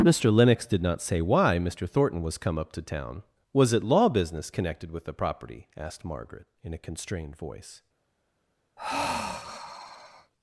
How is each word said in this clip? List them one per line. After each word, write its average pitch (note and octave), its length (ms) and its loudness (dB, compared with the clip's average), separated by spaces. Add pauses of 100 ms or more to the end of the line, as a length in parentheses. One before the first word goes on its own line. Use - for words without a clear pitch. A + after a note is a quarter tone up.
"Mister D#3 280 6
Lennox A#2 340 6
did F#2+ 160 0
not F2 180 0
say F2 220 -2
why G#2 380 4
Mister F2 260 -2
Thornton G#2 380 0
was D#2+ 160 -4
come E2 180 -2
up D#2 140 -6
to - 100 -8
town? D2 400 -8 (320)
Was C3 180 4
it A2 120 2
law F3+ 260 4
business E2 400 0
connected F2 400 -4
with E2 160 -10
the D#2 80 -10
property?" B1+ 540 -6 (100)
asked D#2 260 -12
Margaret, C2+ 440 -10 (160)
in E2 100 -10
a D#2+ 60 -10
constrained D#2+ 560 -10
voice. - 480 -14 (2500)